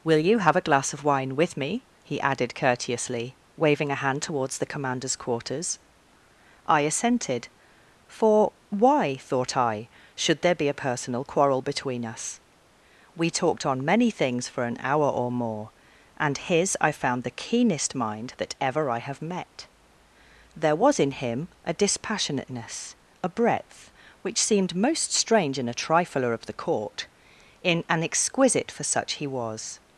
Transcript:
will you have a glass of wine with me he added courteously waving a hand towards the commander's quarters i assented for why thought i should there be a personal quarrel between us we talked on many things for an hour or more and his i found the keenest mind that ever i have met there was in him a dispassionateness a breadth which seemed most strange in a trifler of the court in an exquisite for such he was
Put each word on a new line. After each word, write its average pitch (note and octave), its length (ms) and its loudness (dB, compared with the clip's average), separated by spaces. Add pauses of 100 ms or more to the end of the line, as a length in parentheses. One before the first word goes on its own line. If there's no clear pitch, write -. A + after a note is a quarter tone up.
will D#3+ 140 4
you F#3+ 220 4
have E3+ 180 4
a F3+ 60 2
glass C#3 320 2
of C#3+ 100 -12
wine C3+ 320 0
with D#3+ 220 0
me D#3 260 -6 (180)
he - 200 -6
added C3 320 0
courteously B2 840 -2 (220)
waving D3 320 2
a C#3 60 -2
hand C#3 260 -2
towards C#3 340 -2
the - 160 -4
commander's C3 440 -4
quarters B2+ 640 -4 (880)
i D3+ 160 4
assented D#3 680 0 (580)
for G#3+ 460 4 (160)
why G#3 480 4
thought B2+ 400 -2
i A#2 320 0 (260)
should E3 240 0
there F3 160 4
be C#3+ 140 0
a - 140 -6
personal B2 420 -2
quarrel C#3 340 2
between B2+ 460 -4
us - 340 -12 (760)
we E3+ 160 0
talked - 360 0
on C3 180 0
many A3 260 4
things B2 380 -2
for - 160 -4
an A#2 160 -4
hour D3 240 2
or B2 260 0
more A2+ 420 -4 (440)
and D3 220 0
his F3+ 420 2
i D3+ 120 4
found B2 320 -2
the - 200 -10
keenest A#3 500 2
mind A2+ 440 -6
that - 240 -6
ever C#3 280 0
i A#2 100 -2
have C#3 220 -8
met E3 460 -12 (880)
there D#3 220 2
was C4 240 4
in C#3 100 4
him B2+ 380 -6 (160)
a E3+ 80 -4
dispassionateness - 1200 -4 (260)
a F3+ 80 -4
breadth - 600 -2 (320)
which - 200 -2
seemed F#3 340 2
most C#4 360 0
strange D3+ 460 2
in B2 80 -2
a A#2+ 80 -4
trifler D3 580 0
of - 140 -6
the G#2+ 60 -10
court - 560 -4 (540)
in E3+ 260 2
an E3 160 2
exquisite - 680 2
for - 140 -10
such - 300 -2
he D3+ 120 -6
was A#2 540 -8 (160)